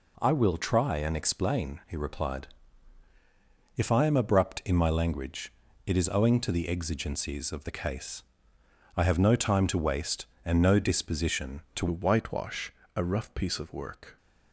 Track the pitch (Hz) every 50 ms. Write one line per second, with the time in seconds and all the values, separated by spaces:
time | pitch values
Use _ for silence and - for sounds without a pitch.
0 | _ _ _ - - 123 160 143 117 95 82 80 - - - 113 135 143 85 73
1 | 76 78 80 76 - - - - 90 101 143 127 80 67 71 78 - _ 85 76
2 | 73 71 - - 82 69 67 67 - - - - - - - - - - - -
3 | - _ _ - _ _ _ _ _ _ _ _ _ _ _ - 113 - 147 139
4 | 147 156 151 135 110 - 104 95 90 - - - - - 90 87 82 80 82 82
5 | 82 85 76 67 67 67 - - - - _ - _ _ - - _ - 87 92
6 | 87 - - 101 110 117 120 120 120 - 87 85 82 85 90 90 82 80 80 71
7 | - 78 73 - - - 71 71 67 - 78 73 - - - - - 82 65 65
8 | - - - - - _ _ _ _ _ _ _ _ _ _ _ _ _ - 85
9 | 85 90 85 82 95 107 120 120 - - 101 98 95 90 - 90 78 76 67 71
10 | 76 - - - - _ _ _ _ 82 85 85 87 92 101 104 95 107 90 -
11 | - - 85 73 82 82 - - 69 67 69 71 - _ _ - - - 85 87
12 | 104 92 107 113 - - - - - - - - - - _ _ - _ _ -
13 | 90 87 95 110 - - _ - 95 87 - - 87 - - 73 71 - - _
14 | - - - _ _ _ _ _ _ _